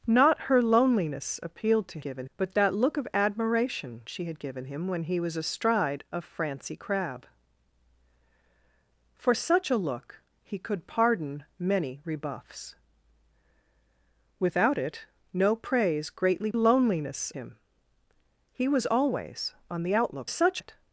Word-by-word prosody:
Not 265 +7 +7
her 260 -2 +5
loneliness 225 - +3
appealed 220 +5 +1
to 155 - -10
given, 130 -2 -8
but 190 -1 -3
that 200 -2 +4
look 260 +9 +1
of 280 - -2
admiration 210 - 0
she 175 +8 -6
had 160 -2 -8
given 130 -2 -8
him 145 +7 -6
when 175 -3 -2
he 175 +2 -1
was 170 -1 -3
astride 170 -2 0
of 175 0 -5
Francie 150 -6 -6
Crabb. 185 -11 -4 1.9
For 245 - +2
such 355 +7 +2
a 250 - +3
look 135 - -6 0.2
he 200 - -7
could 195 -2 -6
pardon 160 -12 +1 0.2
many 175 -8 -1
rebuffs; 155 -3 -8 1.6
without 225 +9 +3
it 450 -1 -5 0.3
no 195 +3 +4
praise 190 -10 0
greatly 185 +3 0
loneliness 225 - +3
him; - - -12 0.9
he 255 +1 -1
was 270 -4 +2
always 260 +5 0 0.2
on 170 -1 -4
the 185 +4 0
outlook 235 - -1
such 360 +2 +2
it. - - -8
195 Hz, 130 wpm, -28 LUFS, 160-230 Hz, 1.9 s, Not